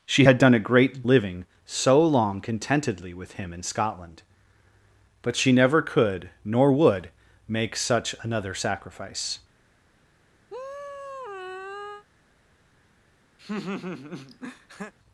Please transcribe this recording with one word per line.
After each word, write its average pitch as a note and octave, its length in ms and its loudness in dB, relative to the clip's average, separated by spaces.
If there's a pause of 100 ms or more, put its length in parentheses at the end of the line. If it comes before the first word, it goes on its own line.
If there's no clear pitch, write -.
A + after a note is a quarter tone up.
She - 200 4
had C3 160 8
done B2+ 160 8
a A2+ 40 4
great B2 480 2
living G2 380 2 (200)
so C3+ 360 4
long A2+ 400 2
contentedly G#2+ 720 -4
with F2+ 200 -14
him F2+ 200 -10
in F2 100 -14
Scotland; F2 600 -8 (1000)
but A#2+ 120 -4
she - 160 2
never B2+ 300 6
could G#2 480 -2 (160)
nor A#2+ 260 2
would A#2+ 380 2 (380)
make A2 280 -4
such - 480 -2
another G#2+ 320 -6
sacrifice. - 840 -8 (4000)